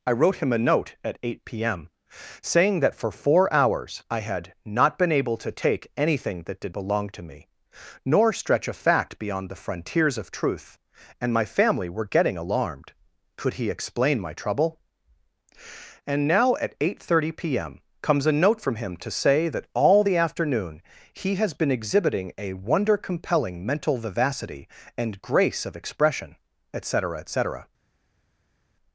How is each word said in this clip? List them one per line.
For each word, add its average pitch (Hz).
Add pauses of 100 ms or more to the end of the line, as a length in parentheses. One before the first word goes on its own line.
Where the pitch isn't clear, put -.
I 123
wrote 160
him 139
a 117
note 117
at 107
eight 117
P -
M; 92 (500)
saying 185
that 139
for 110
four 170
hours 107
I 117
had 95 (100)
not 120
been 175
able 131
to 110
take -
anything 135
that 95
did 92
belong 101
to 101
me, 73 (560)
nor 202
stretch -
a 117
fact 151
beyond 98
the 95
frontiers 120
of 107
truth, - (420)
and 123
my 113
family 151
were 104
getting 151
alarmed. 87 (420)
Could -
he 120
explain 120
my 80
trouble? 139 (1300)
And 143
now 233
at -
eight 175
thirty 160
P 151
M 78 (220)
comes 143
a 151
note 180
from 120
him 101
to -
say 151
that 113
all 185
the 190
afternoon 131 (320)
he 190
has 185
been 143
exhibiting 117
a 98
wonder 170
compelling 135
mental 143
vivacity 110 (300)
and 110
grace 165
of 87
expression, 98 (380)
et 120
cetera, 90
et 78
cetera. 82 (1300)